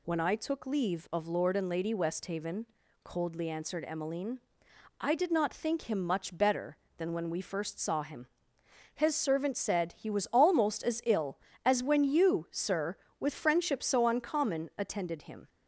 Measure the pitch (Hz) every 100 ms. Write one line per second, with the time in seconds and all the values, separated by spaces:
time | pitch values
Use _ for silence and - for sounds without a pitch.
0 | - 170 165 220 - 277 269 294 226 170
1 | - 170 160 175 180 190 190 180 196 214
2 | 160 - - 165 160 190 233 _ _ _
3 | - 175 175 165 165 156 156 175 147 160
4 | 156 170 202 254 _ _ _ - - _
5 | 254 302 349 330 302 - 311 320 - 202
6 | 175 190 - 170 208 160 104 - _ _
7 | 165 170 170 175 190 196 208 - - 156
8 | 147 135 127 _ _ _ _ - - -
9 | 311 - - 269 277 - - 175 170 -
10 | 220 208 - 240 320 330 214 - - 226
11 | 240 190 143 - _ - 247 254 254 294
12 | 285 294 381 196 160 - - 170 151 190
13 | _ _ 277 - 311 320 330 269 - 254
14 | 233 240 - 294 254 165 165 - - 214
15 | 180 160 - 104 - _